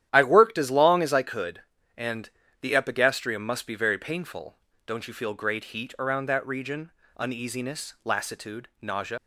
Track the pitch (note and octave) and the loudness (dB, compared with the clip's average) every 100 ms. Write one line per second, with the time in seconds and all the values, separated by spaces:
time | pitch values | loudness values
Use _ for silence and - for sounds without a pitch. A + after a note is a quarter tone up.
0 | _ C#3 B2+ F#3 A3+ - C3 C3+ D#3+ F3 | _ 4 8 8 8 4 0 6 6 6
1 | D#3 C#3 B2+ A2+ F2 E2 _ _ _ - | 4 0 0 -4 -6 -6 _ _ _ -8
2 | A#2 A2+ G#2 _ _ _ C3 C#3 C3 A#2+ | -6 -6 -10 _ _ _ 0 2 2 4
3 | C3 - B2 A2 G#2+ B2 - G#2+ A2 G2 | 4 4 -4 -4 -4 -6 -6 -2 0 0
4 | - E3+ E3+ F2 D2+ _ _ _ - A2+ | -4 -8 -6 -10 -12 _ _ _ -8 -8
5 | A2+ A2+ A2+ G2+ G#2+ G#2+ - A2 B2+ - | -8 -6 -6 -2 -2 -2 -6 -10 -10 -6
6 | C3 C3+ C3+ C3+ C3 C3 C3 D3 E3+ _ | -2 -2 0 -2 -2 -8 -6 -8 -10 _
7 | _ - B2+ A#2 A#2+ B2 B2 D3+ - - | _ -6 -6 -4 -6 -6 -6 -8 -12 -10
8 | A2 G#2 - A2 A2 A2 B2 _ G#2 G2 | -2 -2 -2 -10 -10 -10 -14 _ -6 -6
9 | F#2+ A#2 | -4 -8